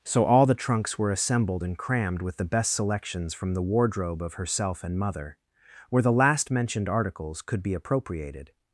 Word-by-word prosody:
So -, -, +3 dB
all 125 Hz, +3 st, +8 dB
the 130 Hz, -1 st, +4 dB
trunks 115 Hz, -3 st, -2 dB
were 105 Hz, -1 st, 0 dB
assembled 95 Hz, -3 st, +1 dB
and 90 Hz, 0 st, -5 dB
crammed 100 Hz, -9 st, -2 dB
with 90 Hz, 0 st, -6 dB
the 100 Hz, -, -2 dB
best 115 Hz, +6 st, +1 dB
selections 100 Hz, -6 st, -3 dB
from 95 Hz, +1 st, -5 dB
the 95 Hz, -, -2 dB
wardrobe 95 Hz, -5 st, 0 dB
of 85 Hz, -1 st, -7 dB
herself 95 Hz, 0 st, -3 dB
and 90 Hz, +2 st, -5 dB
mother, 90 Hz, -7 st, -5 dB, 0.5 s
where 125 Hz, 0 st, +4 dB
the 120 Hz, -1 st, +4 dB
last 140 Hz, +4 st, +4 dB
mentioned 115 Hz, -5 st, -1 dB
articles 90 Hz, -7 st, -3 dB
could -, -, -5 dB
be 100 Hz, 0 st, -3 dB
appropriated. 90 Hz, -, -5 dB
100 Hz, 185 wpm, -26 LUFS, 90-115 Hz, 0.5 s, all